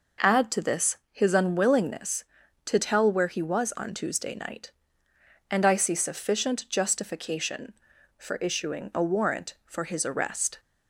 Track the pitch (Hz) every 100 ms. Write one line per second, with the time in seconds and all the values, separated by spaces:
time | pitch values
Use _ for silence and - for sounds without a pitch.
0 | _ - 190 233 254 - - 139 - -
1 | _ - 196 190 185 175 208 277 170 -
2 | - - - _ _ _ - 160 - 214
3 | 220 185 175 - 160 185 240 - - -
4 | - - - - - - - _ _ _
5 | _ _ _ _ _ 196 196 190 - 170
6 | - 175 - 214 262 247 - - 190 -
7 | 202 165 - 160 - - - - _ _
8 | _ _ - - 180 - 156 147 208 -
9 | 170 196 202 - - - _ - 170 165
10 | 131 139 156 - - - _ _